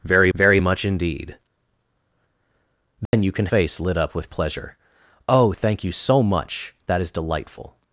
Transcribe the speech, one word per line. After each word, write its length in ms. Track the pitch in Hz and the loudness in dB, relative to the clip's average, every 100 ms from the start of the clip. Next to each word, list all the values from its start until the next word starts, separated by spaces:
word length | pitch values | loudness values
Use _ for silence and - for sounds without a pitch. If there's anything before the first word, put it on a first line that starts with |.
"Very 280 | - 92 92 | 2 4 4
very 260 | - 98 98 | 4 4 4
much 260 | 90 95 | 2 0
indeed." 540 | 101 95 85 71 - - _ _ _ _ _ _ _ _ _ _ _ _ _ _ _ _ | -2 -2 -4 -4 -12 -16 _ _ _ _ _ _ _ _ _ _ _ _ _ _ _ _
"Then 220 | 110 113 | -2 0
you 100 | 98 | 0
can 140 | - 98 | -2 0
face 320 | 110 85 - | 0 0 -2
lit 200 | 87 82 | -2 -2
up 160 | 78 | -2
with 160 | 85 - | -6 -8
pleasure. 480 | - 78 - - _ _ _ _ _ - | -6 -6 -6 -12 _ _ _ _ _ 2
"Oh, 240 | 131 117 | 4 4
thank 340 | 87 110 104 | 2 -2 -2
you 80 | 95 | -4
so 300 | - - 135 | -4 2 2
much, 540 | 107 90 - - - _ | 4 0 -2 -12 -12 _
that 160 | - 90 | -4 -2
is 100 | 87 | -2
delightful." 680 | - 80 78 - - - _ _ | -6 -4 -6 -6 -18 -20 _ _